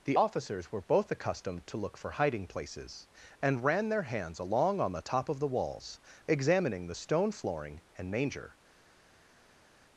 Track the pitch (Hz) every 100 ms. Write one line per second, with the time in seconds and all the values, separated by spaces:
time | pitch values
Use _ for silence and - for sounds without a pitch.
0 | - 143 214 165 - 95 87 107 - 170
1 | 214 - - 92 98 87 - 117 95 -
2 | 95 - 147 117 90 92 87 73 64 -
3 | - - - - 139 131 131 175 214 214
4 | 143 117 82 80 92 113 170 202 107 82
5 | - 127 127 139 147 123 76 67 - -
6 | - - - 151 135 185 151 92 87 85
7 | - 151 214 - 107 80 76 76 - -
8 | 92 107 139 76 - - - - - -
9 | - - - - - - - - -